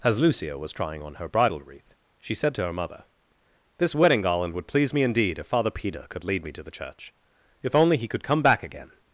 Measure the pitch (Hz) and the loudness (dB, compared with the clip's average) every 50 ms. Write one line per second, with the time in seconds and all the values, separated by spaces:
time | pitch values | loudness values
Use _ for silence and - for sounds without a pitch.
0 | - 120 107 110 156 170 - - 85 76 71 69 76 76 - - 95 78 78 - | 2 2 2 4 4 2 2 2 -4 -6 -6 -6 -8 -8 -4 -4 -4 -4 -4 -8
1 | 85 85 71 76 85 78 - 110 123 113 85 73 69 67 69 - _ _ _ _ | -10 -12 -10 -10 -10 -2 2 4 4 4 2 -2 -10 -16 -20 -20 _ _ _ _
2 | _ _ _ _ - - 110 - - 151 135 - 92 87 85 90 87 82 - - | _ _ _ _ -8 -6 -4 0 0 -2 0 0 -4 -2 -2 -4 -4 -6 -6 -16
3 | - _ _ _ _ _ _ _ _ _ _ _ _ _ _ - 175 160 - 147 | -20 _ _ _ _ _ _ _ _ _ _ _ _ _ _ -2 0 0 4 4
4 | 170 170 143 110 95 92 87 87 87 87 82 87 85 - - 143 147 131 - 143 | 4 6 4 4 2 2 0 0 0 -2 -4 -8 -8 0 0 2 2 2 2 0
5 | 135 123 113 117 110 92 80 - 76 - - 120 110 110 - - - 101 80 73 | 0 2 2 2 0 0 -2 -6 -6 -2 -2 0 0 0 -4 -2 -6 -6 -6 -6
6 | - - - - 85 90 98 92 80 80 69 80 76 80 - - 69 67 - _ | -14 -10 -12 -8 -4 -4 -4 -4 -4 -8 -12 -12 -14 -14 -14 -12 -14 -14 -14 _
7 | - - _ _ _ _ _ _ _ _ _ _ - 127 - 147 165 170 165 123 | -20 -20 _ _ _ _ _ _ _ _ _ _ -4 2 4 6 6 6 4 2
8 | 120 110 - 107 - - 143 156 139 139 120 - - 98 - 73 - - - _ | 0 -4 -4 -6 0 0 0 4 6 4 4 4 0 -12 -12 -14 -16 -18 -20 _
9 | _ _ | _ _